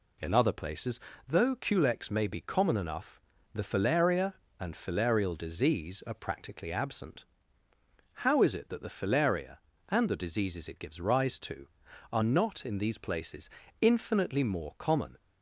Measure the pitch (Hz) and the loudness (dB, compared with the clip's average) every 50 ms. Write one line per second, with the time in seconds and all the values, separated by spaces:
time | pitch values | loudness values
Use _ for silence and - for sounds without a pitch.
0 | _ _ _ _ 85 78 95 120 117 110 90 - - 76 78 - - 123 117 - | _ _ _ _ -2 4 4 4 4 4 0 0 -6 -6 -6 -4 -4 -4 -6 -6
1 | - - - - - - 143 175 233 262 262 - - - 208 196 151 127 113 - | -10 -16 -20 -20 -8 0 2 2 2 2 0 -4 -2 0 2 4 4 4 2 0
2 | - - 104 110 110 101 90 85 - - - 185 202 190 120 101 87 80 78 80 | -4 -2 0 0 0 0 -2 -6 -8 -2 0 2 2 4 2 0 0 -2 -4 -6
3 | - - - - _ _ _ _ _ _ - 104 101 - - 101 98 120 151 170 | -8 -12 -20 -20 _ _ _ _ _ _ -6 -6 -4 0 0 2 2 2 4 4
4 | 170 180 175 180 190 196 - - _ _ _ _ 90 87 82 - - - 87 98 | 4 4 4 2 0 -2 -4 -10 _ _ _ _ -8 -8 -8 -8 -6 -2 0 0
5 | 110 123 117 107 101 92 85 80 85 82 82 85 127 156 156 92 78 85 92 - | 2 4 4 2 2 0 -2 -4 -6 -6 -2 2 2 2 2 0 -4 -8 -10 -10
6 | - 117 110 _ - - 80 - - - 101 - - 82 85 101 135 139 - - | -8 -10 -10 _ -4 -6 -6 -6 -6 -14 -12 -8 -6 -4 -2 -4 -4 -4 -6 -10
7 | 131 - - - - _ _ _ _ _ _ _ _ _ _ _ _ _ _ _ | -10 -12 -12 -16 -20 _ _ _ _ _ _ _ _ _ _ _ _ _ _ _
8 | _ _ _ - - 254 294 285 214 139 98 85 - _ 90 - - - - - | _ _ _ -2 2 2 6 6 6 4 4 -2 -6 _ -8 -8 -8 -10 -8 -4
9 | - 95 110 143 151 131 98 80 67 64 67 - _ _ _ _ _ - - 233 | -2 0 2 4 4 4 2 0 -2 -8 -16 -20 _ _ _ _ _ -2 0 2
10 | 240 180 101 76 92 85 85 107 98 92 87 87 80 - 80 _ - 80 78 85 | 2 2 0 -2 -2 -4 0 0 -2 0 -2 -6 -8 -8 -10 _ -12 -12 -10 -4
11 | 85 101 120 131 131 131 - - - - - 67 - _ _ _ _ - - - | 0 2 2 2 2 0 -4 -6 -8 -10 -10 -12 -12 _ _ _ _ -20 -20 -20
12 | - - - 113 110 113 123 165 214 220 - - - 127 104 98 104 113 110 - | -12 -2 0 2 2 4 4 4 2 0 -4 -8 -6 -4 -2 0 0 -2 -2 -4
13 | - - 90 82 80 - - - - - - - - - _ _ - 226 240 226 | -4 -4 -4 -4 -4 -6 -12 -12 -14 -16 -18 -20 -20 -20 _ _ 4 4 4 4
14 | - - 220 202 180 - 131 143 135 110 95 85 78 78 - _ - - 160 147 | 0 0 0 0 0 0 0 0 0 2 0 -2 -4 -8 -10 _ 0 2 2 2
15 | 90 65 64 - _ _ _ _ | 0 -4 -10 -20 _ _ _ _